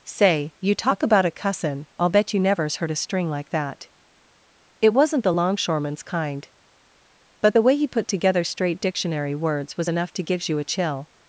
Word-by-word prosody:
Say, 155 -7 +2
you 200 +2 +1
talk 195 - 0
about 205 -5 +5
a 175 - +1
cussin', 155 -7 -4
I'll 175 0 +3
bet 205 +4 +3
you 200 - +2
nevers 185 -6 +1
heard 165 -2 -3
a - - -3
string 180 +2 -2
like 145 -1 -6
that. 145 -4 -5 0.9
It 220 -1 +6
wasn't 285 0 +3
the 185 - +3
longshoreman's 165 -5 -1
kind. 150 -4 -5 0.9
But 210 +1 +4
the 230 - +6
way 255 +4 +5
he 295 0 0
put 235 -4 -3
together 190 -2 +2
straight 175 0 -2
dictionary 160 -7 -2
words 150 -2 -3
was 170 0 -2
enough 170 +1 -2
to 185 - -4
gives 180 +1 -2
you 155 -1 -1
a 145 - -4
chill. 155 -4 -3
175 Hz, 190 wpm, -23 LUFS, 155-195 Hz, 0.9 s, It